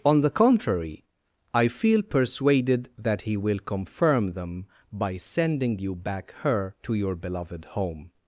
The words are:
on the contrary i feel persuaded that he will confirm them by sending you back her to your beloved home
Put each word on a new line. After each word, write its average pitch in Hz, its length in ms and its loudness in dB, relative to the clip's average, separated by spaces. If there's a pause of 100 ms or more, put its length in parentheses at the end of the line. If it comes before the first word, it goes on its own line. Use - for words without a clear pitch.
on 147 180 6
the 143 100 2
contrary 101 720 2 (500)
i 120 140 4
feel 220 340 2
persuaded 127 960 0
that 110 260 -2
he 107 160 -4
will 101 220 -2
confirm 104 720 0
them 90 340 -8 (260)
by 98 240 -4
sending 131 640 0
you 95 180 -4
back 95 360 -8 (100)
her 101 400 -2
to 117 100 -4
your 98 240 -2
beloved 87 540 -8
home 87 400 -6 (160)